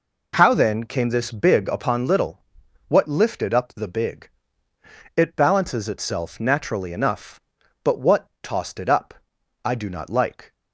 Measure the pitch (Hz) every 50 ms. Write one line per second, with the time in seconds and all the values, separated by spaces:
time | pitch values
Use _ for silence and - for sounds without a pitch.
0 | _ _ _ _ _ _ - - 175 226 262 180 127 110 107 110 117 _ - 135
1 | 120 120 117 123 113 - 113 104 - 180 160 107 95 95 - 107 - 131 120 120
2 | 123 135 185 190 110 71 - _ _ _ _ - _ _ _ _ _ _ 139 185
3 | - 156 143 156 214 220 - - 113 98 110 123 127 _ - 107 104 92 90 117
4 | 117 101 - - - _ _ _ _ _ _ _ _ _ _ _ _ - - -
5 | - - _ - 165 165 _ - 143 156 190 196 180 - - 117 98 110 98 -
6 | - - 104 87 85 - - - 113 123 135 151 - - 117 101 92 87 85 95
7 | 131 127 101 - - - - _ _ _ _ _ _ _ _ _ _ 151 127 -
8 | 127 156 208 - - _ _ _ - - 117 95 85 - - - 92 104 143 -
9 | - _ - _ _ _ _ _ _ _ _ _ _ 110 127 117 107 98 90 85
10 | 76 - 101 123 117 - - - - - _ _ _ _